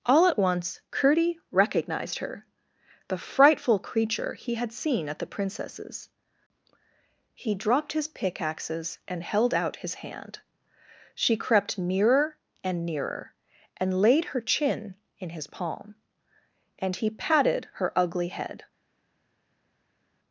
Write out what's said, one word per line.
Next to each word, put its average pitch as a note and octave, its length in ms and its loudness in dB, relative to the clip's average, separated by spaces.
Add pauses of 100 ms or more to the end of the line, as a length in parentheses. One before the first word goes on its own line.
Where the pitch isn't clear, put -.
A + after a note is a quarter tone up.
All D4+ 200 8
at F#4 140 4
once F3+ 500 0
Curdie E4 480 2 (140)
recognized F3+ 680 0
her - 260 -8 (600)
the F#3 100 -2
frightful C4+ 600 4
creature - 580 -2
he - 200 -6
had A3+ 160 -6
seen G#3 380 -2
at D3+ 100 -8
the F3 60 -2
princess's. - 840 -8 (1200)
He - 200 -2
dropped B3+ 380 0
his D#4 160 -2
pickaxes E3 1000 -6
and F3 160 -6
held A3+ 320 0
out E3+ 300 -2
his - 120 -6
hand. - 440 -12 (760)
She - 220 2
crept G#3 420 2
nearer G#3+ 600 2 (260)
and F3 220 -2
nearer, C#3+ 480 -6 (420)
and F#3 240 0
laid A#3+ 260 6
her - 140 -4
chin A3 560 -2 (240)
in E3+ 120 -6
his E3 140 -8
palm, - 500 -8 (840)
and F#3 160 -2
he A3 160 -2
patted A3 640 0
her - 240 -4
ugly F3 300 0
head. - 380 -8 (1700)